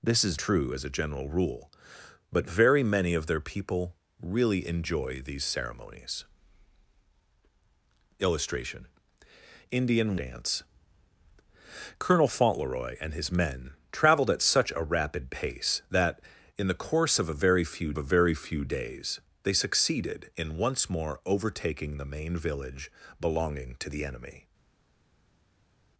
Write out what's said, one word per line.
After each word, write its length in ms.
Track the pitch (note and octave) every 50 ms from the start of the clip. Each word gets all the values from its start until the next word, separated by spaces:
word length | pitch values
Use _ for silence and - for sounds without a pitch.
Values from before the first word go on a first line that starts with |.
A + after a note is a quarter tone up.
| -
This 200 | - A#2+ - -
is 160 | G2 E2
true 360 | - - - G#2 E2+ C#2+ B1 B1+
as 100 | C2+ C2
a 60 | C#2
general 400 | C#2 - D#2 D2+ C#2+ C2+ C2+ C#2
rule; 420 | D#2 F2+ F#2 D2 A#1+ A#1 B1 _ - _ - - - - - - - _ _ _
but, 160 | - F2 -
very 380 | - E2+ G2+ A2+ B2+ C#3+ C#3+ C3
many 300 | G#2+ G#2 G2 F2+ F2 E2+
of 120 | D#2+ D#2
their 140 | D#2 D#2+ D#2+
people 560 | - - - G2+ F2+ - G2 F2+ F2+ F2+ - _ _ _ _ _
really 460 | - F2 F#2+ A#2+ B2 A2+ G2+ F2+ -
enjoy 540 | - F2 E2+ D#2 - E2+ D2 C2 C2 C2 C2+
these 240 | C2 C#2 C#2 C#2 -
ceremonies. 800 | - - C#2 B1 A#1 A#1 A#1 A1 G1+ - G1+ - - - - - _ _ _ _ _ - - - _ _ _ _ _ _ _ _ _ _ _ _ _ _ _ _ _ _ _ _ _ _ _ _ _ _ _ _ _ _ _
Illustration: 680 | G2+ F2+ E2 D2 - - - B1 - - - B1+ - - _ _ _ _ _ _ - _ - - - - - - - _
INDIAN 460 | - B2 B2+ A#2+ A#2+ A2+ A2 G#2+ G2
DANCE. 480 | F2+ C2+ B1 B1 A#1+ - - - - - _ _ - _ _ _ _ _ _ _ _ _ - - - _ _ _ - - - - - - - - _
Colonel 300 | - - F3+ E3+ D3+ B2+
Fauntleroy 680 | - - B2 A2+ D2+ C2 D2 C2 B1+ B1+ B1 A#1+ B1 -
and 100 | D2 D#2+
his 180 | C#2+ E2 D#2 -
men 440 | F2 F2+ F2 D2 C2 B1+ B1+ B1 - _ _ _
traveled 380 | - - - D#3 D#3+ C#3+ C3+ G#2+
at 100 | F2 -
such 320 | - - - C#3 A#2+ -
a 100 | - E2
rapid 460 | E2 D2+ E2+ E2 D2+ D2+ - D#2 C2 B1+
pace, 540 | - - - C2+ B1 - - - - - - _
that, 320 | - F#2 F2+ D#2+ C2 - - - - - - - _
in 100 | - G2+
the 140 | F#2+ F2+ -
course 380 | - - D#3 E3 E3 D3+ - -
of 100 | F2+ D#2+
a 120 | D#2 D2
very 240 | G2 F#2 F2+ F2+ E2+
few 280 | D#2+ - - E2 D2+ C#2+
a 120 | D2+ C#2+ C#2
very 260 | F2+ F2 F2 F2 E2
few 300 | - - - E2 D2 C#2+
days, 560 | B1+ D2+ C2+ A#1 A1+ B1+ - - - - - _ _ _ _ _
they 100 | G2 F#2+
succeeded 760 | - - F#2+ - - - - E3 B2+ F2+ - - - - - _
in 220 | - D#2+ D#2 D#2
once 300 | E2 G#2+ B2+ C3+ - -
more 320 | - F2+ E2 D#2+ D#2 C#2+ - _
overtaking 720 | F2+ G2+ G2+ A2 A2 - - - E2 D2+ - D2+ D2 D2
the 140 | C#2+ C#2+ C2+
main 260 | C#2 D2 D#2 E2 F2
village 520 | E2+ D#2+ E2 D2 C#2 C2+ B1+ C2 C2+ C#2+ - _ - - - - _
belonging 560 | D#2+ E2 D#2+ E2 E2 D#2 D2 C2+ C2 B1 B1 -
to 100 | - -
the 160 | C#2+ D2+ D2
enemy. 420 | C#2 B1 A#1+ C2 C#2 - - _ _ _ _ _ _ _ _ _ _ _ _ _ _ _ _ _ _ _ _ _ _ _ _ _ _ _ _ _ _ _